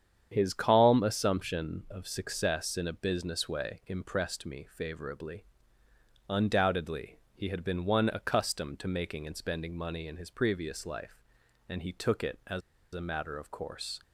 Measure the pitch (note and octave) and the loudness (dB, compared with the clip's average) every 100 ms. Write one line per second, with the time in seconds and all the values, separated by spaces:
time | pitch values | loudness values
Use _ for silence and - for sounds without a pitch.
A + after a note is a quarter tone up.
0 | _ _ _ G#2+ G2 - - A2+ A#2+ B2 | _ _ _ 2 4 2 6 10 10 8
1 | G2+ - G#2 F#2+ - F2 D#2+ F2+ - F#2+ | 4 2 2 2 0 -4 -2 -6 -8 -10
2 | - - - - F#2+ D#2 - - F2 D#2+ | -8 -8 -6 0 0 0 -2 -4 -4 -2
3 | F#2+ F2+ F2 E2 - D2+ C2 - - F#2 | -2 -2 -2 -4 -2 -2 -4 -8 -6 -6
4 | - G2 F2 - E2+ C2+ - - D#2+ D#2+ | -2 -2 -2 -6 -8 -10 -12 -8 -6 -6
5 | D2 D2 D#2 E2+ - _ _ _ _ _ | -8 -8 -8 -10 -14 _ _ _ _ _
6 | _ _ - G2 G#2 G2+ F#2+ F2 D#2+ D#2 | _ _ -2 2 4 6 4 2 -2 -6
7 | - - _ - G2 F#2+ F2+ F2+ F2+ A2 | -8 -16 _ -8 -4 -2 -2 0 4 4
8 | A2 G#2 - A#2 - - D2+ C#2+ F#2+ F2+ | 4 0 2 2 2 -4 -6 -4 -2 -2
9 | E2+ D#2 D2+ D2+ - E2+ E2 E2+ E2+ E2 | -2 -6 -8 -6 -4 -4 -4 -6 -4 -6
10 | D#2+ D#2+ F2 - A#2+ F2+ D#2 C2+ F2 C2 | -8 -10 -12 0 2 2 -2 -6 -6 -8
11 | - - _ _ _ _ - F2+ F2+ - | -10 -18 _ _ _ _ -8 -6 -6 -2
12 | - A2 C#2+ - - F#2 - _ _ F2 | 0 2 -2 -6 -8 -8 -8 _ _ -8
13 | E2+ D#2+ D2+ D2 - - D#2+ - - - | -4 -4 -4 -8 -10 -8 -8 -6 -10 -10
14 | _ | _